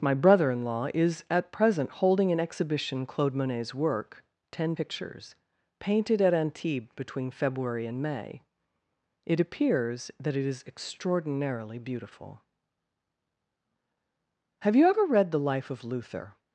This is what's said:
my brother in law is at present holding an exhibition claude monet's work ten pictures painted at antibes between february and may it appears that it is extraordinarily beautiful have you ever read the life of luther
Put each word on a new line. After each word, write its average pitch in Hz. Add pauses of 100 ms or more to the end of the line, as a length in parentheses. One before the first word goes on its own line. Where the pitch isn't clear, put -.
my 139
brother 170
in 123
law 120
is 165
at 175
present 208
holding 190
an 165
exhibition 151
claude 139
monet's 127
work 135 (240)
ten 165
pictures - (460)
painted 208
at 185
antibes 156
between 131
february 127
and 123
may 147 (840)
it 165
appears 139 (100)
that 139
it 139
is 135
extraordinarily 139
beautiful 110 (2250)
have 208
you 302
ever 403
read 202
the 156
life 135
of 127
luther 117 (180)